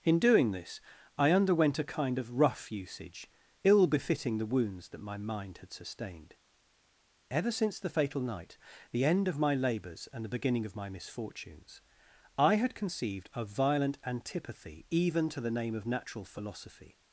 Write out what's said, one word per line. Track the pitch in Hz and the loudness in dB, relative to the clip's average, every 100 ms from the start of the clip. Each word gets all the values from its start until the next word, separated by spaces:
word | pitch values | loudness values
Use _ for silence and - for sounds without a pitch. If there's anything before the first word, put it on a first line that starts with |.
In | - 170 | 4 4
doing | 240 220 120 | 6 6 4
this, | 95 85 - - - - - | 0 -8 -14 -16 -20 -16 2
I | 147 | 4
underwent | 185 190 165 151 143 | 6 4 4 4 2
a | |
kind | 147 - 135 127 | -4 -2 -2 -2
of | 117 123 | -4 4
rough | 143 - - | 2 2 -8
usage, | 107 90 - 82 - - _ _ _ | -8 -8 -12 -14 -14 -20 _ _ _
ill | 190 208 175 | 6 6 6
befitting | 143 - 151 127 110 | 4 0 -2 0 -2
the | 110 | 0
wounds | 127 110 92 - | 2 0 -4 -12
that | - | -12
my | 104 101 | -8 -6
mind | 107 107 98 87 | -6 -6 -8 -12
had | 87 | -16
sustained. | - - - 107 85 76 - _ _ _ _ _ _ _ _ _ | -14 -14 -10 -10 -10 -16 -20 _ _ _ _ _ _ _ _ _
Ever | 135 214 | -2 -2
since | 220 214 - | 0 -2 0
the | 170 | -2
fatal | 165 143 143 | 0 0 0
night, | 127 95 82 - - - - | -4 -4 -10 -20 -20 -20 -6
the | 120 | 0
end | 135 185 185 | 2 2 2
of | 143 | 2
my | 147 | 2
labours, | 139 127 110 87 82 - | 2 0 -2 -6 -12 -12
and | 120 | -8
the | 110 | -6
beginning | 113 135 120 | -2 0 0
of | 107 104 | -2 -6
my | 98 | -8
misfortunes, | 95 - - 107 - - 78 - - _ _ _ - - - | -8 -10 -8 -8 -10 -16 -18 -20 -20 _ _ _ -20 -10 2
I | 151 | 4
had | 208 240 - | 4 0 -2
conceived | - - 113 98 - | -6 -4 -4 -4 -8
a | 127 | -8
violent | 104 104 135 147 139 139 - | -6 0 2 2 0 -2 -6
antipathy | 123 - 175 - - - 76 - | -6 -6 -8 -8 -14 -16 -16 -2
even | 165 175 160 160 | 0 2 0 -2
to | 135 | -2
the | 117 | -2
name | 117 117 | -2 -2
of | 110 104 | -4 -2
natural | 123 - 113 | -4 -6 -12
philosophy. | 92 - 104 - - - - _ _ | -12 -10 -10 -10 -16 -18 -20 _ _